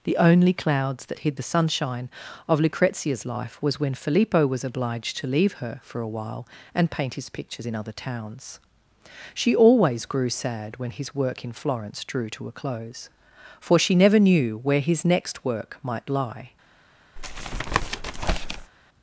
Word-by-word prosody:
The - - -1
only 180 +2 +7
clouds 135 -6 -1
that - - -8
hid 150 -3 -2
the 130 - -7
sunshine 150 -5 -1 0.4
of 160 -2 +3
Lucrezia's 160 -5 +1
life 120 -1 -8
was 145 -1 -1
when 140 -3 -1
Filippo 165 - +3
was 130 -1 -4
obliged 120 -3 -4
to 140 - -5
leave 170 +10 +2
her 120 +2 -9
for 120 - -9
a 115 - -5
while 115 +2 -8 0.3
and 175 -2 +2
paint 135 -5 -4
his 135 - -9
pictures - - -10
in 115 -1 -5
other 110 0 -7
towns. 115 +1 -10 0.7
She 240 - +2
always 205 - +7
grew 130 -3 -1
sad 115 -2 -5
when 125 -1 -6
his 140 0 -9
work 135 -2 -2
in 120 - -8
Florence 115 -4 -5
drew 120 -5 -5
to - - -9
a - - -11
close, 120 -3 -9 0.5
for 170 -1 +5
she 185 +4 +4
never 205 +4 +8
knew 155 - +4
where 140 +3 +2
his 160 +2 0
next 175 +1 +1
work 120 -6 -5
might 120 -5 -6
lie. 130 -2 -4
130 Hz, 160 wpm, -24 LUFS, 120-160 Hz, 0.7 s, never